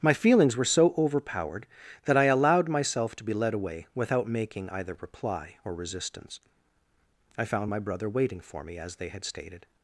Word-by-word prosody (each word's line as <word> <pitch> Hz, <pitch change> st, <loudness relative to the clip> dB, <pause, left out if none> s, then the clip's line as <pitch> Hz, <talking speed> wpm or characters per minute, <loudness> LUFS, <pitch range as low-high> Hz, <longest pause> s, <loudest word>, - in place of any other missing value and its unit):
My 155 Hz, -1 st, +6 dB
feelings 180 Hz, -, +6 dB
were 130 Hz, -, +1 dB
so 165 Hz, +7 st, +6 dB
overpowered, 145 Hz, -3 st, -2 dB, 0.4 s
that 140 Hz, -1 st, +4 dB
I 140 Hz, -, +7 dB
allowed 145 Hz, +6 st, +5 dB
myself 140 Hz, -7 st, -1 dB
to -, -, -12 dB
be 110 Hz, 0 st, -3 dB
led 110 Hz, +1 st, -1 dB
away 95 Hz, -6 st, -6 dB
without 125 Hz, 0 st, -1 dB
making 110 Hz, -4 st, -5 dB
either 95 Hz, -1 st, -8 dB
reply -, -, -8 dB
or 90 Hz, -, -8 dB
resistance. 90 Hz, +1 st, -9 dB, 1.0 s
I -, -, -1 dB
found 105 Hz, +1 st, -3 dB
my 105 Hz, 0 st, -3 dB
brother 105 Hz, 0 st, -5 dB
waiting 115 Hz, -5 st, -1 dB
for 70 Hz, -, -13 dB
me 85 Hz, +4 st, -13 dB
as 85 Hz, +2 st, -11 dB
they -, -, -8 dB
had -, -, -14 dB
stated. -, -, -10 dB
115 Hz, 185 wpm, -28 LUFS, 95-140 Hz, 1.0 s, I